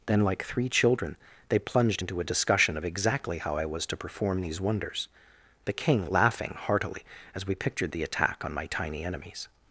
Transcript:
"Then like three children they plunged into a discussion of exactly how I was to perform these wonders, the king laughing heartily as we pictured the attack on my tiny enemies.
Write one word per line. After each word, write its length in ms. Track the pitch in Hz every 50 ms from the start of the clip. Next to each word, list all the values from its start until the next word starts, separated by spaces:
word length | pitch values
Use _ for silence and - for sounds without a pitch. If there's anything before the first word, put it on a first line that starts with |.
| _
"Then 180 | - 107 104 104
like 200 | 95 95 - -
three 260 | - - 123 123 127
children 460 | - - - 120 127 - 95 76 - _ - - - - _ _
they 100 | 107 104
plunged 420 | - - - 123 120 113 101 -
into 220 | 92 85 95 87
a 40 | 85
discussion 520 | - 90 - - - 104 95 - - 80
of 80 | 78 80
exactly 540 | 87 85 98 98 110 127 139 - - 87 80
how 180 | - 80 76
I 80 | 76 80
was 220 | 78 78 82 -
to 100 | - -
perform 440 | - - - - - 104 98 92 95
these 200 | 92 82 78 95
wonders, 480 | 95 101 110 101 - - - - - _ _ - - - - _ _ _ _ _ _
the 80 | 101
king 340 | - - - - 143 107 90 76
laughing 460 | 92 87 107 117 - - - - -
heartily 460 | - - - 104 101 - 87 - - - - - - - - -
as 120 | 95 95
we 80 | 95 95
pictured 360 | - - 139 - - 92 78
the 120 | 73 82 78
attack 400 | - - - 76 - - - -
on 80 | 76 76
my 140 | 71 80
tiny 360 | - - - 92 78 76 73 80
enemies. 460 | 90 90 69 - - - - - - _ _ _ _